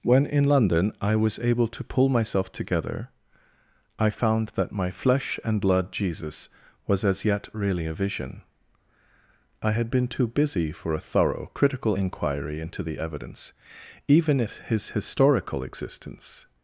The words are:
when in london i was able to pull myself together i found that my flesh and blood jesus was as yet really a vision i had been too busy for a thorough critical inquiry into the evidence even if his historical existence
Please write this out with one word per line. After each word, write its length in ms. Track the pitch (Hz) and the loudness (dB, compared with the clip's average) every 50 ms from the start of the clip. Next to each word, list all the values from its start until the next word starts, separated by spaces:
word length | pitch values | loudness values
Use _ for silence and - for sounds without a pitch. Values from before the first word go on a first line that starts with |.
| - | 4
when 220 | 113 123 135 143 | 6 4 4 4
in 200 | - - 143 143 | 4 2 2 4
london 480 | 139 143 139 120 90 87 82 92 107 - _ | 4 4 4 4 4 4 4 2 2 0 _
i 160 | - 104 107 | 0 0 2
was 220 | 110 110 110 - | 2 2 2 0
able 300 | - 117 120 120 120 117 | 0 0 0 2 2 0
to 160 | 113 - - 123 | -2 -2 -10 -10
pull 260 | _ - 131 135 135 | _ 2 2 2 4
myself 420 | 131 117 113 - - 95 95 - | 4 2 0 2 0 -2 -2 -2
together 600 | - - 92 - 92 85 - 82 80 85 120 - _ _ _ _ _ _ _ _ _ _ _ _ _ _ _ _ _ - | -6 -8 -4 0 0 -2 0 -2 -6 -6 -8 -10 _ _ _ _ _ _ _ _ _ _ _ _ _ _ _ _ _ 0
i 100 | 110 107 | 0 0
found 380 | - - 123 110 110 113 110 107 _ | 2 2 0 2 2 2 -2 -2 _
that 160 | - 95 - | -2 -2 -2
my 180 | - 104 92 90 | -2 -2 -2 -2
flesh 500 | 87 - - 127 127 139 - - - - - | -4 0 2 2 2 2 0 -6 -8 -6 -2
and 180 | 113 110 104 | -2 -2 2
blood 300 | 92 95 92 92 92 90 | 2 4 4 2 2 -2
jesus 580 | - - 104 90 80 - 80 78 - - - - _ - - - _ _ _ | -4 -4 -2 -2 -2 -4 -4 -4 -4 -4 -4 -8 _ -20 -20 -20 _ _ _
was 180 | - 101 95 - | 0 0 2 2
as 180 | 101 95 - - | 2 0 2 0
yet 260 | 107 101 101 - - - | 0 0 -2 -4 -10 -6
really 320 | 110 101 101 92 87 82 | -4 -2 0 0 0 -2
a 80 | 80 80 | -4 -2
vision 480 | 92 98 98 - - 69 67 - 95 - _ _ _ _ _ _ _ _ _ _ _ _ _ _ _ _ _ _ _ _ _ _ _ - | -2 -4 -4 -2 -6 -8 -8 -8 -14 -18 _ _ _ _ _ _ _ _ _ _ _ _ _ _ _ _ _ _ _ _ _ _ _ -2
i 100 | 107 | -2
had 180 | 107 117 117 117 | 0 0 -2 0
been 180 | 127 127 127 | 0 0 0
too 180 | 120 - - 123 | 0 0 -2 -2
busy 460 | 113 - 139 151 143 - 92 82 76 | 0 2 0 0 0 0 -2 -2 -2
for 220 | 78 - - 82 80 | -4 -6 -4 -4 -4
a 80 | 78 | -4
thorough 480 | - - - 101 87 76 - - 73 - _ | -4 -2 0 2 2 2 0 -4 -8 -12 _
critical 400 | - 143 139 143 127 - 113 | 0 0 0 0 0 -2 0
inquiry 680 | 98 95 98 92 - - 87 78 71 71 73 76 76 78 | 0 0 0 -2 -2 -2 -2 -2 -2 -2 -4 -6 -6 -6
into 220 | 80 82 - - 85 | -6 -8 -8 -6 -6
the 160 | 82 76 - | -6 -4 -6
evidence 540 | 80 82 80 71 60 - - - - - _ _ _ - - - - - - - _ | -6 -6 -6 -8 -10 -8 -6 -6 -6 -8 _ _ _ -20 -20 -20 -20 -20 -20 -14 _
even 320 | - 139 170 156 160 143 135 | 4 4 4 4 4 2 2
if 200 | 117 104 - - | 0 -2 -4 -12
his 320 | - - 120 107 - - | -4 -2 0 0 0 0
historical 760 | - 110 - - - - 135 143 139 101 - - - 67 | 0 2 2 2 4 4 4 4 4 2 0 -2 -6 -6
existence 840 | 65 - - - - - - - - - - - - - - - - _ _ _ | -6 -6 -6 -8 -6 -6 -6 -8 -8 -12 -10 -8 -8 -6 -6 -8 -10 _ _ _